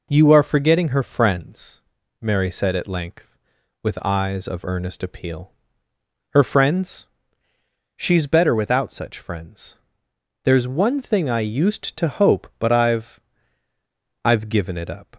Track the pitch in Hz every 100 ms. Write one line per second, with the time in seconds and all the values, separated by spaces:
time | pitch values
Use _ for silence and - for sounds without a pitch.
0 | _ 143 151 151 - 147 143 165 165 139
1 | - - 110 90 80 - - _ _ _
2 | _ _ 110 101 92 - 98 90 92 92
3 | 85 - _ _ _ _ _ _ 110 -
4 | 95 98 95 98 - 90 90 90 90 -
5 | 90 - 85 82 95 _ _ _ _ _
6 | _ _ _ 147 135 139 135 185 180 -
7 | _ _ _ _ _ _ _ _ _ _
8 | - 175 143 160 170 110 107 127 127 -
9 | 80 - - 82 85 98 - _ _ _
10 | _ _ _ _ - 131 123 135 214 277
11 | - 202 143 117 110 117 190 - - -
12 | 156 - 202 98 - _ 113 120 120 117
13 | 113 - _ _ _ _ _ _ _ _
14 | _ _ 117 117 110 107 90 87 82 90
15 | -